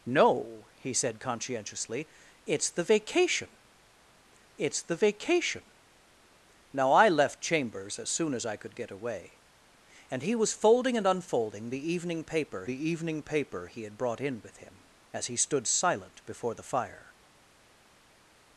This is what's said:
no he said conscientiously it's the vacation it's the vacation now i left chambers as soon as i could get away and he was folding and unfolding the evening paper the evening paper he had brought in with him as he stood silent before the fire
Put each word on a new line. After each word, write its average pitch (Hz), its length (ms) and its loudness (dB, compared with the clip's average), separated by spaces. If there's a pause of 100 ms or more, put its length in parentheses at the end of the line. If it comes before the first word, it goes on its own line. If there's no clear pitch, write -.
no 120 720 4
he 131 180 -6
said 113 260 -2
conscientiously 117 880 -6 (360)
it's - 260 0
the 175 120 -2
vacation 226 720 2 (1000)
it's 151 260 -2
the 170 120 -4
vacation - 760 0 (1000)
now 135 180 4
i 196 180 10
left 147 320 4
chambers 107 560 -2
as 110 120 -8
soon 160 240 -2
as 113 120 -4
i 107 100 -4
could 107 200 -14
get 113 160 -10
away 101 460 -8 (720)
and 131 140 -4
he 208 100 -2
was 220 180 2
folding 240 460 4
and 196 80 0
unfolding 120 640 0
the 139 240 -2
evening 170 300 -4
paper 127 420 -4
the 131 260 -4
evening 160 320 -4
paper 127 440 -4
he 101 160 -12
had 104 160 -12
brought 113 240 -2
in 131 200 -4
with - 160 -20
him - 300 -20 (260)
as 110 120 -4
he 120 100 -8
stood 127 300 -2
silent 123 600 -2
before 113 260 -6
the - 100 -12
fire - 520 -6 (1400)